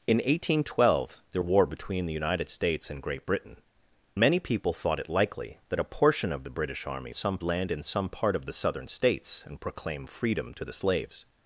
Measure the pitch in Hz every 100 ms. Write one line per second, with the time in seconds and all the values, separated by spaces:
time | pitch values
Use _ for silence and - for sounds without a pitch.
0 | - 113 - 165 - 156 147 - 120 76
1 | 64 - _ 92 87 98 80 - - 92
2 | 87 78 78 90 - - 90 78 - 71
3 | 76 69 - 95 - - _ _ _ _
4 | _ - 117 175 - 113 87 - 87 73
5 | - 87 104 - 57 - _ - - -
6 | 147 151 95 71 67 65 73 67 - 67
7 | 62 - 101 95 85 87 92 78 - 101
8 | 95 - 107 87 67 - 92 73 65 -
9 | 127 87 - - - 76 - - - 73
10 | 67 - 117 92 62 - - - 95 87
11 | - - - _